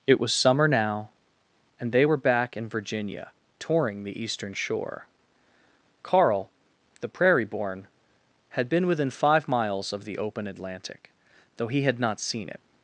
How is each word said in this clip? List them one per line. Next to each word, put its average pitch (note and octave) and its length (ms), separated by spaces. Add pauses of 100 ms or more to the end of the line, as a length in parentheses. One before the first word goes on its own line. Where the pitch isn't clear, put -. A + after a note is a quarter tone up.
It C3+ 120
was A#2+ 140
summer D3+ 340
now, G#2+ 440 (680)
and A#2+ 120
they B2+ 140
were D3+ 140
back B2 380
in A2 140
Virginia, G#2 580 (320)
touring A#2+ 440
the G2+ 180
Eastern G#2 320
Shore. - 520 (1000)
Carl, A#2+ 460 (520)
the A#2 80
prairie E3+ 360
born, G2+ 420 (640)
had B2 180
been F3 180
within D3+ 240
five D3+ 360
miles G#2+ 460
of G2+ 120
the G#2 120
open G#2 300
Atlantic, F#2 640 (460)
though A#2 100
he C#3 160
had B2 160
not A2+ 200
seen G#2+ 280
it. - 140 (220)